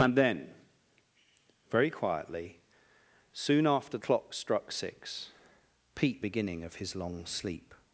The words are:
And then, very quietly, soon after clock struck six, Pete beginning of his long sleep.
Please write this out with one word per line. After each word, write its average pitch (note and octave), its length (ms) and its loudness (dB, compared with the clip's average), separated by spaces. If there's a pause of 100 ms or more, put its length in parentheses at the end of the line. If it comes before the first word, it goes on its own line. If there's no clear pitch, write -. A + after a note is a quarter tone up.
And B2+ 160 6
then, A2 380 2 (1120)
very C3 220 4
quietly, E2+ 680 -4 (720)
soon D3 340 2
after C3+ 320 0
clock - 360 0
struck - 360 -2
six, - 640 -10 (640)
Pete B2 300 0
beginning F#2+ 440 -2
of E2 120 -12
his F#2+ 200 -8
long F2 300 -6
sleep. - 500 -8 (180)